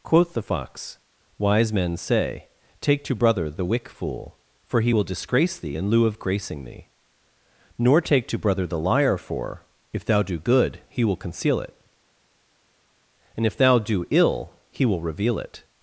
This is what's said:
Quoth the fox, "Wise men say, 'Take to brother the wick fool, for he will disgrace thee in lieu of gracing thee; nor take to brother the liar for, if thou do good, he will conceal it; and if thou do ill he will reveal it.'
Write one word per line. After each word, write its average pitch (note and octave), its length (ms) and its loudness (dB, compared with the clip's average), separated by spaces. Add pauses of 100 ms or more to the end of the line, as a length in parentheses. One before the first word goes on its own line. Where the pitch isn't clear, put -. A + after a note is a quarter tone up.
Quoth E3+ 300 2
the A#2 80 -2
fox, - 560 -6 (400)
"Wise G#2+ 340 2
men F2+ 240 0
say, E2+ 540 -2 (320)
'Take C#3+ 220 0
to C3 120 -2
brother G2+ 340 2
the E2 160 -4
wick G#2+ 220 -2
fool, C2 520 -8 (260)
for A#2 160 0
he A#2+ 120 2
will A2 120 2
disgrace B2 560 -2
thee D2+ 180 -6
in F2+ 140 -2
lieu A#2 160 4
of G#2+ 140 -2
gracing F#2 460 -4
thee; - 240 -16 (880)
nor B2+ 240 4
take C3+ 260 0
to A2+ 100 -4
brother F#2+ 300 0
the E2 120 -4
liar G#2+ 380 2
for, A#1 480 -8 (260)
if G2+ 120 -6
thou G#2 180 2
do F2+ 160 -2
good, F#2+ 500 0
he - 160 -2
will G2+ 120 2
conceal G2+ 440 -4
it; - 160 -12 (1600)
and A2+ 100 0
if G#2+ 100 0
thou C3 220 6
do G#2 320 0
ill A2+ 440 0 (160)
he - 140 -2
will G2+ 160 0
reveal E2 380 -2
it.' - 260 -12 (200)